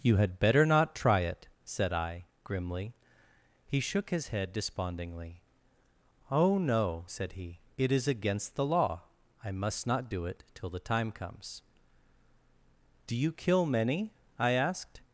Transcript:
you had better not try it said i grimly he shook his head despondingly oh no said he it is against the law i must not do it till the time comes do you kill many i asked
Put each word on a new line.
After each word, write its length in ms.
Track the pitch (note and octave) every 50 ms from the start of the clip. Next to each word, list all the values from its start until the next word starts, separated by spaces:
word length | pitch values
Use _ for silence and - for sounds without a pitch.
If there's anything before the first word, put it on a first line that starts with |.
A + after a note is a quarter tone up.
| -
you 140 | A#2+ A2
had 220 | F#2+ G#2 F#2 F2+ -
better 260 | G2+ G#2 A#2 C#3+ D#3
not 300 | D#3 D#3 D#3 D#3+ - -
try 260 | - - B2 G#2 F#2+
it 260 | F2 E2+ F2 - - - _ _ _
said 280 | - - - G2+ F2
i 320 | E2+ E2 E2 E2 E2+ F2 F2 _ _ _ _
grimly 500 | - G2+ F#2 F2+ F2+ F2+ F2+ G2 A2 - _ _ _ _ _ - _ _ _ _ _ _ _ _
he 140 | - - C#3
shook 300 | - - - G3+ G3+ -
his 180 | F#3 E3 C#3+ -
head 240 | A2+ G2+ F#2+ F#2
despondingly 880 | F#2 G#2+ - - - - F#2 F2+ F2 F2 F2 E2+ E2+ E2+ E2+ E2 E2+ E2+ _ _ _ _ _ _ _ _ _ _ _ _ _ _ _ _ _ -
oh 260 | C3+ D3 E3+ F#3+ G3+
no 480 | G3 F3+ C#3 A#2 A2+ G#2+ F2+ E2 E2+ F2
said 260 | - - - G2 F2
he 280 | - F#2+ F2+ E2+ E2+ - _ _ _
it 140 | - C3 B2
is 160 | C3+ C3+ A#2+
against 480 | C#3+ C3 G#2+ G2 G#2 G2 G#2 - - _
the 100 | - C#3
law 380 | C#3+ D#3+ F3 D3 F#2 E2 E2 - _ _ _ _ _ _ _
i 80 | - G#2
must 360 | F#2+ F#2+ G2 G#2+ - - -
not 240 | B2 B2 C3 B2+ A2
do 160 | G#2+ F2+ E2+
it 180 | F2 - _ - _
till 160 | _ - - F2+
the 100 | E2+ F2
time 320 | _ - A2+ A2+ A2+ A2+
comes 520 | G2+ - F#2+ E2+ - - - - - - _ _ _ _ _ _ _ _ _ _ _ _ _ _ _ _ _ _ _ _ _ _ _ _ _ _ _ _ _
do 80 | - A#2
you 160 | A#2+ C#3 D#3+
kill 340 | D#3+ - - F3 F3+ F#3 F3
many 460 | D3+ B2+ A2+ A2+ A#2+ C#3+ F3+ A3 G#3+ _ _ _ _ _ -
i 120 | A#2+ B2
asked 500 | B2 B2+ C3+ E3 F#3 - - - _ - - _